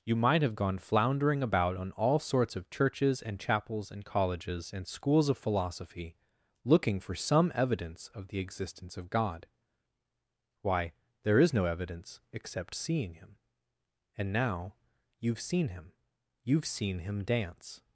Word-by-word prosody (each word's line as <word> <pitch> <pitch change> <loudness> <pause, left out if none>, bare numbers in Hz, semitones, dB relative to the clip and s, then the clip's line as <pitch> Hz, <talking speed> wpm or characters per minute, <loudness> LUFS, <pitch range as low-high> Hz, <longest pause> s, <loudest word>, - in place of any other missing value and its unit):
You 115 - +1
might 125 +8 +5
have 130 -7 +2
gone 95 -2 -1
floundering 140 +7 +3
about 90 -6 +2
on 95 +1 -6
all 150 - +3
sorts 125 -6 +1
of 95 -1 -8
churches 135 -1 +2
and 105 -4 -7
chapels 105 -1 -1
and 100 +1 -11
colleges 90 -3 -2
and 95 -1 -8
schools 150 +1 +3
of 135 - +3
philosophy 90 -4 -4 0.5
looking 120 - +5
for 95 0 -8
some 160 - +4
evidence 110 -10 -2
of 95 -1 -13
the 100 - -4
existence 95 0 -8
of 90 -1 -10
God. 105 -7 -1 1.1
Why, 90 -4 0 0.3
there 105 +4 +6
is 165 -1 +7
no 100 -6 +3
evidence, 85 0 -6
except - - -8
seeing 145 - -2
him. 80 - -23 0.8
And 100 -1 -4
now 100 -6 -1 0.4
you've 115 -1 -2
seen 175 -5 0
him. 90 -1 -14 0.5
You've 145 +5 +2
seen 100 -6 -2
him 100 +4 -5
dance!" 105 -5 -3
100 Hz, 150 wpm, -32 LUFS, 90-125 Hz, 1.1 s, is